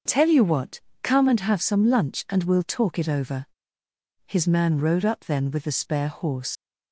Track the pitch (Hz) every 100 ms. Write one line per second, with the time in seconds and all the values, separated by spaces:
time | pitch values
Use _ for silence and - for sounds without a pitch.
0 | - 262 320 302 185 147 127 - - -
1 | - 269 262 226 190 202 - 202 220 254
2 | 147 - - 190 175 180 175 - 214 -
3 | 160 143 131 135 135 _ _ _ _ _
4 | _ _ _ 185 170 170 170 147 156 175
5 | 208 - - 143 139 147 151 - - 147
6 | 147 - 165 131 127 - _ _ _